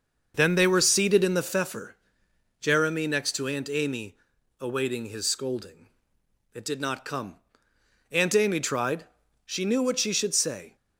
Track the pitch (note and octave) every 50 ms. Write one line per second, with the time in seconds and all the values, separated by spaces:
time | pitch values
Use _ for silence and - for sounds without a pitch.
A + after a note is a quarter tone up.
0 | _ _ _ _ _ _ _ - D3+ E3+ F3+ F3+ F#3 F#3 F#3 F#3 F3+ - - G3
1 | G3+ G3+ G#3 G3 F#3 F#3 F3+ F3 D#3 - - F#3+ F3+ - - - G2+ - - _
2 | _ _ _ _ _ _ _ _ _ _ _ _ - D3 D3 D#3 D#3 D#3+ D#3+ D#3+
3 | D#3 D3+ D3 C#3+ C#3 - - - C3+ C3 C#3+ C#3+ C3 C#3 C#3+ D3+ D3 C#3+ C3 A#2
4 | A2 G2+ - _ _ _ _ _ _ _ _ _ C3 B2 B2 C3+ C3 B2+ B2 A#2+
5 | A#2 G#2 A2 A2 G2 - - - C3+ C3 B2+ A#2+ G2+ F2+ - - - _ _ _
6 | _ _ _ _ _ _ _ _ _ _ _ B2 A2+ - D3 C3+ C#3+ C3+ C3 -
7 | - - D3 C3+ A#2 G2 F2 _ _ _ _ _ _ _ _ _ _ _ _ _
8 | _ _ - E3+ F3+ F3+ G3+ G#3 G#3+ G#3 F#3 D#3+ C#3 - C#3 B2 A#2+ B2+ D3+ E3+
9 | - _ _ _ _ _ _ _ _ - - F#3 F#3 G3+ A#3 C4 B3+ B3+ B3 B3
10 | - G#3+ F#3+ - G#3+ G3 - - - E3 B2 G2 E2+ D#2+ _ _ _ _ _